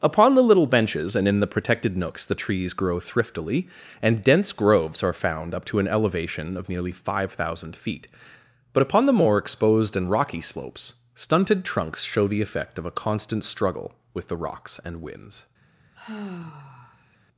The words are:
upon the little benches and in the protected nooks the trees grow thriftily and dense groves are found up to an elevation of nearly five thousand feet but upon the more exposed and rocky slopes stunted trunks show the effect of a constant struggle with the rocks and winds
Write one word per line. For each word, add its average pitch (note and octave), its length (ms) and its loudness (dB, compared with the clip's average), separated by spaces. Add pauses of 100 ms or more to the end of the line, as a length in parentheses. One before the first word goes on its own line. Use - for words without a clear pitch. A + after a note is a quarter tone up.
upon A#3 300 6
the C4 80 6
little G3+ 240 6
benches A2 500 0
and G2 120 2
in G2+ 140 4
the G2+ 60 2
protected A2 480 0
nooks F2 300 -6
the - 80 -2
trees F#2 400 -4
grow F2+ 260 -2
thriftily A2 680 -4 (340)
and A2 220 2
dense F3 280 4
groves F#2+ 520 2
are F2+ 100 2
found E2 400 -4
up F#2 120 -6
to - 120 -2
an G2 100 2
elevation F2+ 720 -2
of F2+ 100 -10
nearly F2+ 240 -4
five G2 400 -4
thousand E2 440 -8
feet - 320 -8 (680)
but C3+ 80 2
upon G3 240 2
the C#4 80 4
more A#2 240 4
exposed A2 640 2
and F2+ 120 -2
rocky A2 300 -2
slopes - 540 -10 (200)
stunted F#3 520 0
trunks D#2+ 360 -4
show G#2 260 0
the G#2 120 -2
effect - 380 -6
of E2 80 -8
a E2+ 60 -8
constant G#2+ 520 -4
struggle - 500 -4 (200)
with - 140 -8
the E2+ 100 -6
rocks - 480 -10
and E2+ 160 -10
winds - 460 -16 (1900)